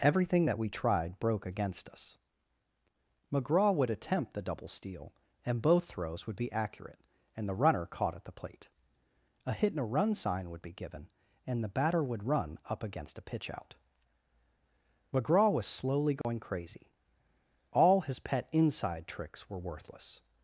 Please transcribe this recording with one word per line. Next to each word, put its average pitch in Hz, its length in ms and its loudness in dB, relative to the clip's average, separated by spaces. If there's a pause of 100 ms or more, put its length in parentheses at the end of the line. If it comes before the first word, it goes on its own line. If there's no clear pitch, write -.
Everything 180 460 4
that 107 120 2
we 110 120 0
tried 90 500 2
broke 113 260 2
against 98 440 -4
us. - 280 -8 (1160)
McGraw 175 420 4
would 131 140 2
attempt 139 440 0
the 101 80 -2
double 87 260 -4
steal, 87 440 -10 (340)
and 120 160 0
both 170 220 6
throws 85 420 -6
would 104 120 -6
be 120 160 -2
accurate, 107 460 -6 (360)
and 104 140 -2
the 95 40 -2
runner 107 320 4
caught 90 300 -2
at 104 80 -14
the 92 80 -10
plate. - 380 -14 (760)
A 131 60 -2
hit 202 220 0
and 151 60 -2
a 127 40 0
run 160 300 0
sign 92 360 -2
would 82 120 -8
be 87 100 -10
given, 80 400 -10 (340)
and 120 160 -2
the 110 60 -2
batter 156 340 0
would 117 220 -4
run 101 420 0
up - 160 -4
against 90 360 -8
a - 60 -12
pitch - 260 -8
out. - 260 -12 (1400)
McGraw 175 380 4
was 123 140 0
slowly 143 480 0
going 117 260 -4
crazy. - 480 -8 (840)
All 175 280 6
his - 180 -4
pet - 340 -2
"inside" 110 520 2
tricks - 440 -10
were 95 100 -6
worthless. - 640 -8 (220)